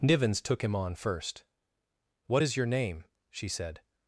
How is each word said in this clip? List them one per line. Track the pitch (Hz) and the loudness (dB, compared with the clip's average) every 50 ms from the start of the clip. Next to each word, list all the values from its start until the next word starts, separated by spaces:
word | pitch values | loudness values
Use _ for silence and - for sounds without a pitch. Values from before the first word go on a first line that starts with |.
Nivens | 139 139 165 147 127 107 101 - | 6 6 6 6 4 2 2 0
took | - - 131 - | 0 -2 -2 0
him | - 107 104 | 0 -2 -2
on | 98 95 90 87 | -2 -2 -4 -6
first. | - - 110 92 80 - - - - _ _ _ _ _ _ _ _ _ _ _ _ _ _ _ _ _ | -4 -2 -2 -2 -2 -4 -10 -12 -12 _ _ _ _ _ _ _ _ _ _ _ _ _ _ _ _ _
"What | - 120 139 | 0 2 2
is | 156 139 117 | 2 2 0
your | 131 123 | 0 0
name?" | 117 123 131 127 98 85 80 82 _ _ _ _ _ | 0 0 0 0 -2 -4 -8 -12 _ _ _ _ _
she | - - - | -12 -10 -8
said. | 98 - - 90 82 80 - _ _ _ _ _ | -8 -6 -6 -8 -8 -10 -12 _ _ _ _ _